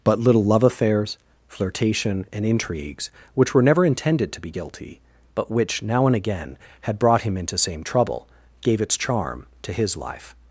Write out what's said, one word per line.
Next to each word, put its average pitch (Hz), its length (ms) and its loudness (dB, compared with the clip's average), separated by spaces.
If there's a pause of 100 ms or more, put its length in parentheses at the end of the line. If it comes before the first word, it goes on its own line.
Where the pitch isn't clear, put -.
But 110 160 4
little 117 240 4
love 107 200 4
affairs, 107 540 2 (300)
flirtation, 101 840 -4
and 104 140 -6
intrigues, 80 640 -4 (240)
which 131 180 4
were 127 100 6
never 156 220 4
intended 147 480 0
to - 80 -12
be 85 100 -10
guilty, - 520 -12 (340)
but - 160 -4
which 113 320 -2
now 123 240 2
and 131 80 4
again 90 440 -4 (240)
had 104 160 -4
brought 117 240 6
him 98 140 -2
into 90 220 -6
same 82 240 -4
trouble, 101 460 -2 (340)
gave 110 180 2
its - 160 -2
charm 78 500 -4 (160)
to - 100 -10
his 98 240 -2
life. - 400 -12 (140)